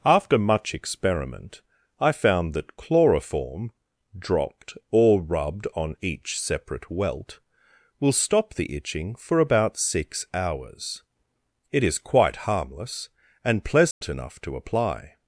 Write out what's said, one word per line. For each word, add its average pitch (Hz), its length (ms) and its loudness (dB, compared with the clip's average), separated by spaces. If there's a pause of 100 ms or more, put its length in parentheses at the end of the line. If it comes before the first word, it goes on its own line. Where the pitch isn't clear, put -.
After 156 340 4
much 107 340 2
experiment, 65 880 -4 (380)
I 147 120 4
found 87 440 2
that - 240 -6
chloroform, 90 960 0 (440)
dropped - 580 -2 (180)
or 110 280 6
rubbed 80 540 -4
on 78 260 -4
each - 380 -8
separate - 500 -6
welt, 82 520 -6 (580)
will 143 140 2
stop - 420 0
the 73 220 -6
itching 82 400 -8
for 165 240 0
about 113 360 2
six - 560 -4
hours. 82 680 -6 (720)
It 139 100 2
is 85 160 0
quite - 480 2
harmless, 85 640 -8 (340)
and 117 220 -2
pleasant - 440 2
enough 65 340 -10
to 67 120 -8
apply. 80 600 -4 (120)